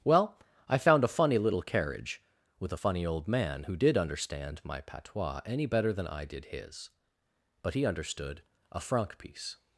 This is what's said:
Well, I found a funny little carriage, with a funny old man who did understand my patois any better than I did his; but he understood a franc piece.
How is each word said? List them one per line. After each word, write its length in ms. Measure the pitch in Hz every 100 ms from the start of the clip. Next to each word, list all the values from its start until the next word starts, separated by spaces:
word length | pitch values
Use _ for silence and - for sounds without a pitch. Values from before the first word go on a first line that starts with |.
Well, 340 | 143 165 208 - _ _ -
I 100 | 135
found 260 | 170 156
a 40 | 120
funny 300 | - 156 117
little 240 | 107 95
carriage, 600 | - 107 76 55 58 - _ _ _ _
with 120 | 95
a 60 |
funny 320 | 82 101 90 85
old 220 | 80 80
man 360 | 127 87 69
who 120 | - 87
did 200 | 139 120
understand 640 | 82 73 - 71 71 78
my 160 | 76 69
patois 600 | - - - 104 82 69
any 220 | - 131 139
better 260 | 113 110
than 140 | 98 82
I 180 | 76
did 220 | 73 69 -
his; 440 | 69 50 - - _ _ _ _ _ _ _
but 120 | -
he 120 | 131 131
understood 560 | 80 76 - 71 73 _ _ _
a 80 | -
franc 380 | - 123 98 -
piece. 400 | - - - - _